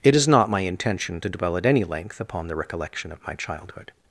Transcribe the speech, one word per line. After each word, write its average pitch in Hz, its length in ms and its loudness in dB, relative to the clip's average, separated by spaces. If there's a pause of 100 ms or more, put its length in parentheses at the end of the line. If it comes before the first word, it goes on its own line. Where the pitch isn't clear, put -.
It 139 120 8
is 147 120 4
not 120 240 6
my 101 120 0
intention 92 600 -4
to 101 80 -6
dwell 87 280 -2
at 90 100 0
any 131 160 6
length 82 380 -8
upon 87 260 -6
the 82 80 -6
recollection 80 560 -8
of 85 160 -14
my 80 60 -8
childhood. - 580 -10 (200)